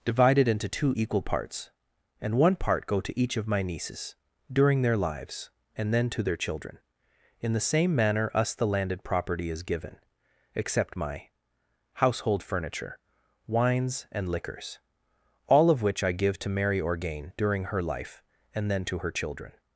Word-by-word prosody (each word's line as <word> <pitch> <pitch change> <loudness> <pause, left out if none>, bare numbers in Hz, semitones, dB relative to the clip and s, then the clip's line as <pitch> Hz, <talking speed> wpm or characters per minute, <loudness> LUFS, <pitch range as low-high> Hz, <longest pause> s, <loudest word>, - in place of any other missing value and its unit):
divided 130 +3 +6
into 110 -2 +1
two 135 +6 0
equal 110 0 0
parts, - - -4 0.5
and 110 +2 -1
one 170 +7 +7
part - - -1
go 100 -2 +1
to 120 - -7
each 125 -1 +1
of 110 -1 -2
my 105 -2 +1
nieces, 85 -4 -6 0.4
during 140 0 +5
their 120 -2 +3
lives, 80 -8 -4 0.3
and 110 0 -2
then 120 +1 +3
to - - -2
their - - -1
children, - - -5 0.6
in 115 -1 -1
the 110 - +1
same 160 +6 +3
manner 110 -2 +2
us 110 -1 +2
the 115 - 0
landed 95 -2 -1
property 90 -2 -2
is 80 +1 -6
given, 85 -3 -5 0.6
except - - -1
my - - -6 0.7
Household 110 -6 +2
Furniture, - - -5 0.5
Wines 125 +3 +1
and 100 -4 -4
Liquors, 85 -1 -6 0.7
all 155 +5 +8
of 140 -7 +3
which 100 -1 0
I 95 - +3
give 100 +2 0
to - - -4
Mary 100 0 +1
Orgain 85 -2 -4
during 105 -3 0
her 100 -1 -2
life, 85 - -6 0.3
and 105 -1 -2
then 95 -2 -1
to 90 - -3
her 85 -1 -4
children. - - -5
105 Hz, 165 wpm, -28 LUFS, 95-125 Hz, 0.7 s, all